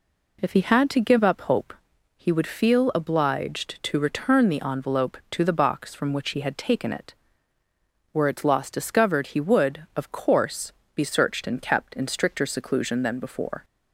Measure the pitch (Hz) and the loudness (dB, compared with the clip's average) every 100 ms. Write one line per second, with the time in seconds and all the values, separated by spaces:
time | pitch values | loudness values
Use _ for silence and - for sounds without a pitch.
0 | _ _ _ _ 185 196 - 233 277 262 | _ _ _ _ 0 0 4 2 4 0
1 | 208 247 202 170 - 120 - - _ _ | 4 4 4 2 0 0 -2 -20 _ _
2 | _ _ - 160 156 - 226 247 254 170 | _ _ -2 0 -2 0 2 4 2 -2
3 | 160 160 143 135 143 151 - - - 151 | -2 0 2 0 -6 -8 -12 -10 -4 0
4 | 147 - - 269 226 143 135 135 135 135 | 0 -2 2 4 4 2 -2 -4 -2 0
5 | 127 - _ - 170 160 139 139 - - | 0 -4 _ -2 0 2 2 0 -12 -6
6 | 143 139 - 143 139 139 - - 113 - | -4 -4 -4 -6 -6 -6 -2 -2 -2 -8
7 | - _ _ _ _ _ _ _ _ _ | -12 _ _ _ _ _ _ _ _ _
8 | _ 156 147 131 147 135 - 123 - 226 | _ 0 0 2 2 2 0 -8 -2 2
9 | 220 151 135 147 156 226 139 147 - - | 2 0 -2 -4 2 2 2 -2 -10 -10
10 | - - - 175 107 - - _ _ - | -8 -4 2 2 2 -6 -12 _ _ -6
11 | 143 - 131 - - 120 - 135 _ - | -2 2 0 0 -6 -8 0 0 _ -8
12 | 131 - 180 - 139 - - 131 120 120 | -8 -2 -4 -2 -4 -4 -2 -2 -2 -2
13 | 123 127 - - - - _ _ _ | -2 -4 -8 -8 -8 -8 _ _ _